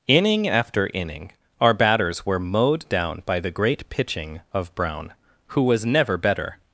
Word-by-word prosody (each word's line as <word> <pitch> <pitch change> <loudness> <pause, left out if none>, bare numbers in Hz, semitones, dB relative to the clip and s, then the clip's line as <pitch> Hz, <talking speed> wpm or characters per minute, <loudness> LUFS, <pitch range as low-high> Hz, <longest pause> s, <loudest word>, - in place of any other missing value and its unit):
Inning 205 +9 +5
after 115 - +1
inning, 80 -5 -7 0.3
our 115 0 +6
batters 105 -6 +2
were 95 -2 -1
mowed 120 - 0
down 85 -4 -2
by - - 0
the - - -5
great - - -1
pitching 80 0 -5
of 90 -2 -4
Brown, 80 -3 -5 0.4
who 140 - 0
was 120 -3 +2
never 120 -5 +2
better. 85 - -2
100 Hz, 160 wpm, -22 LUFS, 85-125 Hz, 0.4 s, our